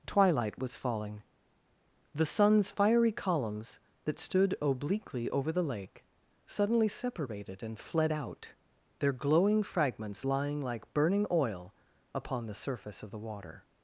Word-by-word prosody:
Twilight 165 - +3
was 130 -1 -4
falling. 105 -4 -4 0.9
The 160 +2 +2
sun's 210 +4 +5
fiery 230 +3 +5
columns, 120 - -2 0.3
that 150 - -2
stood 190 +1 +2
obliquely 145 - -1
over 140 +3 0
the 180 +2 +1
lake, 110 - -6 0.4
suddenly 220 +2 +3
separated 115 - -5
and 110 -1 -7
fled 160 -1 +1
out, 155 -2 -6 0.5
their 140 -1 +3
glowing 170 - +4
fragments 125 - -2
lying 140 +2 0
like 120 -4 -6
burning 190 +8 +3
oil 110 - 0 0.4
upon 120 -3 -4
the 105 - -7
surface 105 -6 -6
of 105 - -10
the 110 - -8
water. 105 -7 -10
140 Hz, 135 wpm, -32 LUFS, 110-185 Hz, 0.9 s, sun's